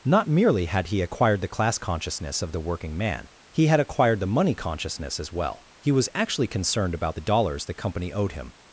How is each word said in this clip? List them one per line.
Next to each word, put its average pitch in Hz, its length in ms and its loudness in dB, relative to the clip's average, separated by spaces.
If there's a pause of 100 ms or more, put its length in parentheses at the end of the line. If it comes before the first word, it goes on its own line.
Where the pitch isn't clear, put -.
Not 185 240 4
merely 156 380 4
had 85 220 -2
he 101 140 0
acquired 104 400 2
the 90 60 -4
class 110 300 0
consciousness 82 640 -4
of 82 120 -6
the 85 60 -4
working 80 380 -4
man, 92 320 -4 (220)
he 160 160 4
had 151 120 6
acquired 117 400 2
the 92 80 0
money 135 280 2
consciousness 76 640 -6
as 76 120 -8
well. 85 360 -6 (120)
He 143 120 0
was 131 240 4
actually 175 320 0
concerned 92 480 0
about 80 220 -4
the 80 60 -8
dollars 92 440 0
the 90 80 -8
company 90 400 -4
owed 101 200 -2
him! 62 200 -12 (200)